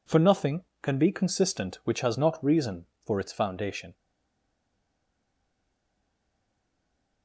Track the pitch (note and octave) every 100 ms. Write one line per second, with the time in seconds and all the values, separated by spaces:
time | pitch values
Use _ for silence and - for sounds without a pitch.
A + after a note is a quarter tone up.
0 | _ D#3+ F3 G3 C#3+ D#3+ - _ - C3+
1 | D3+ - F3+ - F#3 - F#2+ - - A2
2 | A#2+ A#2 D#3 D#3 C#3 D#3+ B2 F2 - _
3 | - G2+ - - G#2 F#2 G2+ - F2+ _
4 | _ _ _ _ _ _ _ _ _ _
5 | _ _ _ _ _ _ _ _ _ _
6 | _ _ _ _ _ _ _ _ _ _
7 | _ _